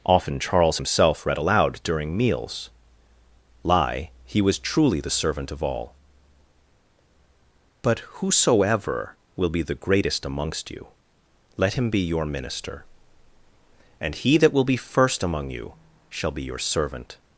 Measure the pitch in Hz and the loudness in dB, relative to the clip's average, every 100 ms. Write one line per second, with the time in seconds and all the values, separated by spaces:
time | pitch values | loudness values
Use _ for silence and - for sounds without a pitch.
0 | - 90 - 69 - 90 82 78 67 - | 6 4 4 -6 0 4 4 2 -4 4
1 | 85 73 78 71 82 104 73 67 - 78 | 4 4 -4 -2 2 2 2 -2 -4 -4
2 | 76 92 123 65 57 - - _ _ _ | -2 0 0 -2 -6 -12 -14 _ _ _
3 | _ _ _ _ _ _ 87 90 65 64 | _ _ _ _ _ _ 2 4 2 -4
4 | 85 - - 107 98 92 - - 147 80 | -10 -16 -2 2 2 0 -2 2 2 2
5 | 69 - 80 73 67 71 73 62 62 _ | -2 -2 -2 -4 -8 -4 -4 -4 -10 _
6 | _ _ _ _ _ _ _ _ _ _ | _ _ _ _ _ _ _ _ _ _
7 | _ _ _ _ _ _ _ _ 123 113 | _ _ _ _ _ _ _ _ 0 0
8 | - - 190 - - 113 95 110 80 62 | -4 -6 0 2 4 4 4 2 -2 -6
9 | 50 - _ - 90 82 80 73 - 98 | -8 -14 _ -2 0 0 -4 -6 2 2
10 | 73 - 71 69 78 - - - - _ | 2 -4 -6 -4 -4 -6 -12 -14 -16 _
11 | _ _ _ _ _ - 95 135 117 104 | _ _ _ _ _ -2 0 0 0 0
12 | 87 82 78 71 64 - - - - - | 0 -2 -2 -6 -8 -10 -12 -14 -18 -20
13 | _ _ _ _ _ _ _ _ _ _ | _ _ _ _ _ _ _ _ _ _
14 | 78 - 120 156 156 139 131 127 - - | -8 -2 2 6 6 4 0 -2 0 2
15 | 131 - 90 78 69 60 55 - _ _ | 2 2 -2 -2 -6 -10 -12 -16 _ _
16 | _ - 80 71 65 62 - 82 73 65 | _ -6 -6 -6 -8 -8 -4 -2 -2 -6
17 | 62 - _ | -14 -20 _